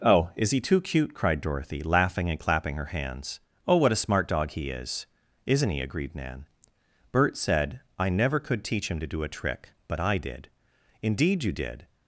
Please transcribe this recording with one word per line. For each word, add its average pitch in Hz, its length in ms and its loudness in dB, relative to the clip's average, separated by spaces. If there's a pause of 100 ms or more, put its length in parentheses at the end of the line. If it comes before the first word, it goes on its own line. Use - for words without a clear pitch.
"Oh, 90 360 6
is 107 160 0
he 131 80 2
too 190 200 4
cute!" 156 320 0
cried 80 280 0
Dorothy, 71 420 -4
laughing 87 480 2
and 80 80 -2
clapping 80 380 -2
her 73 100 -6
hands. 67 540 -8 (260)
"Oh, 180 100 6
what 143 140 6
a 107 60 2
smart 95 320 0
dog 78 240 0
he 71 180 -6
is!" 62 360 -8 (380)
"Isn't 135 260 2
he!" 69 100 -2
agreed 71 340 -6
Nan. 65 320 -10 (640)
"Bert 135 260 2
said 76 440 0 (180)
I 95 100 0
never 123 300 2
could 120 240 -4
teach - 280 -2
him 80 100 -2
to 80 60 -4
do 78 180 -4
a 73 40 -4
trick, - 420 -6 (180)
but 80 100 -2
I 98 180 0
did." 67 320 -8 (540)
"Indeed 147 400 2
you 104 80 0
did!" 65 360 -6 (200)